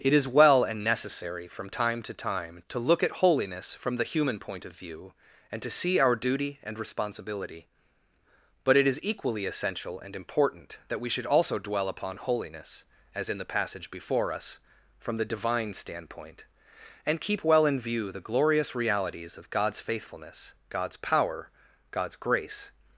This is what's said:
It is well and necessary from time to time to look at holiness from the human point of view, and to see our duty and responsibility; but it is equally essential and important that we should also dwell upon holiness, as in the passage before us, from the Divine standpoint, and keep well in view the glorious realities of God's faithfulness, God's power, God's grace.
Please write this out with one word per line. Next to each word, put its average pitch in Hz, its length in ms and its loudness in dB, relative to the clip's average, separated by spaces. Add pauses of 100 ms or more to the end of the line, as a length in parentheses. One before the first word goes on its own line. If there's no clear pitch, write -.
It 156 120 4
is 139 140 4
well 135 360 8
and 107 200 -2
necessary 90 640 -2
from 98 220 -10
time 117 340 0
to 113 100 -10
time 90 560 -4
to - 100 -2
look 147 240 4
at - 180 -2
holiness 104 540 2
from 123 220 -4
the 117 120 0
human 139 300 0
point 95 260 -10
of 90 100 -14
view, 87 380 -12 (380)
and 113 100 -6
to 123 80 -4
see 180 300 2
our 127 160 6
duty 135 480 -2
and 110 160 -8
responsibility; 101 880 -6 (960)
but 131 120 6
it 139 120 6
is 135 160 2
equally 127 420 -2
essential 92 540 -4
and 98 160 -12
important - 720 0
that 117 120 -2
we 120 80 -4
should 117 200 -2
also 139 320 4
dwell 101 280 0
upon 95 300 -6
holiness, 85 680 -4 (300)
as 101 160 -4
in 104 80 -2
the 95 80 -6
passage 95 460 -4
before 98 420 0
us, - 300 -8 (400)
from 113 160 -4
the 110 80 0
Divine 113 480 -2
standpoint, 82 720 -12 (600)
and 160 140 0
keep 208 240 -2
well 156 240 8
in 139 140 2
view 110 320 -2
the 92 100 -10
glorious 147 540 2
realities 95 600 -2
of 87 140 -16
God's 104 300 0
faithfulness, 82 720 -8 (160)
God's 92 260 -4
power, 87 560 0 (400)
God's 92 240 -4
grace. - 560 -2 (260)